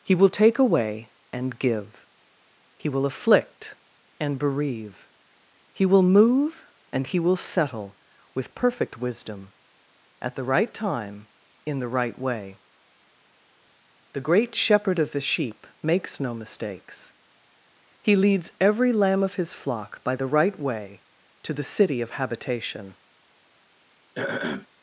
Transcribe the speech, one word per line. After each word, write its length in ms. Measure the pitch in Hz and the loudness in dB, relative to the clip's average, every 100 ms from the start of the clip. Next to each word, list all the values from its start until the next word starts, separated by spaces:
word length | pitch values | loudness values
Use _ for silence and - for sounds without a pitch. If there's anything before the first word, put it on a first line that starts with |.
He 120 | - | 0
will 140 | 175 190 | 4 4
take 280 | - 214 226 | 6 4 6
away 520 | 254 156 110 107 117 _ _ | 2 4 0 -4 -12 _ _
and 260 | 123 127 117 | -6 -6 -2
give 500 | 127 110 101 - _ _ _ _ _ _ _ _ | 0 0 -4 -20 _ _ _ _ _ _ _ _
He 100 | 151 | -4
will 160 | 135 | -2
afflict 720 | 139 - - 185 - _ - - _ _ _ _ | -2 -2 4 4 4 _ -18 -18 _ _ _ _
and 180 | 147 135 | -4 0
bereave 720 | 143 139 147 113 107 95 - _ _ _ _ _ _ | 0 0 -2 -4 -8 -14 -20 _ _ _ _ _ _
He 120 | - 190 | 0 4
will 160 | 196 | 6
move 680 | 185 196 233 254 294 - - _ _ | 8 8 6 4 0 -4 -20 _ _
and 160 | 131 131 | -4 -2
He 120 | 175 | 0
will 160 | 170 185 | 2 0
settle, 600 | - - 147 117 98 - _ _ _ | -2 -2 -2 -4 -12 -16 _ _ _
with 200 | - - | -8 -8
perfect 440 | - 247 233 139 113 | -2 -2 0 -6 -2
wisdom, 540 | 123 113 - 101 98 _ _ _ _ _ _ _ | -6 -6 -10 -12 -14 _ _ _ _ _ _ _
at 140 | 127 | -8
the 100 | 139 | -6
right 300 | 127 135 214 | 0 0 0
time, 540 | - 208 131 101 104 104 _ _ _ | -4 -4 -4 -6 -12 -18 _ _ _
in 140 | - 139 | -6 -4
the 100 | 123 | -2
right 300 | 127 120 - | -2 -2 -4
way. 400 | 131 117 98 98 _ _ _ _ _ _ _ _ _ _ _ _ _ _ _ | -4 -4 -8 -16 _ _ _ _ _ _ _ _ _ _ _ _ _ _ _
The 60 | 139 | -8
great 360 | 135 180 240 - | 2 2 2 -4
Shepherd 420 | - 208 202 170 | 2 2 2 0
of 140 | 151 | -2
the 80 | 143 | -2
sheep 480 | - - 127 - - _ | -4 -4 -4 -8 -20 _
makes 360 | 156 180 - - | 0 0 -2 -6
no 140 | 131 | -6
mistakes. 800 | 117 110 - 110 92 - - - _ _ _ _ _ _ _ _ _ | -6 -8 -6 -6 -8 -14 -20 -20 _ _ _ _ _ _ _ _ _
He 140 | - 196 | 2 4
leads 380 | 202 196 165 _ | 4 2 -2 _
every 320 | 196 214 247 | 2 4 2
lamb 300 | 220 196 196 | 2 2 2
of 140 | 190 - | 0 -2
His 180 | 170 | -6
flock 500 | - 143 117 101 - | -6 -6 -4 -8 -8
by 120 | - 127 | -4 -4
the 100 | 131 | 0
right 340 | 151 185 196 | 2 2 0
way 420 | 139 113 98 101 _ _ _ _ | -6 -4 -8 -16 _ _ _ _
to 100 | - | -8
the 100 | 143 | -6
city 380 | 139 - 190 127 | -4 2 2 2
of 100 | 113 | -4
habitation. 840 | - 127 117 - 120 - 107 98 92 _ _ _ _ _ _ _ _ _ _ _ 123 - - - 98 - _ | -4 -6 -4 -4 -4 -6 -10 -14 -18 _ _ _ _ _ _ _ _ _ _ _ -8 -6 -6 -6 -8 -12 _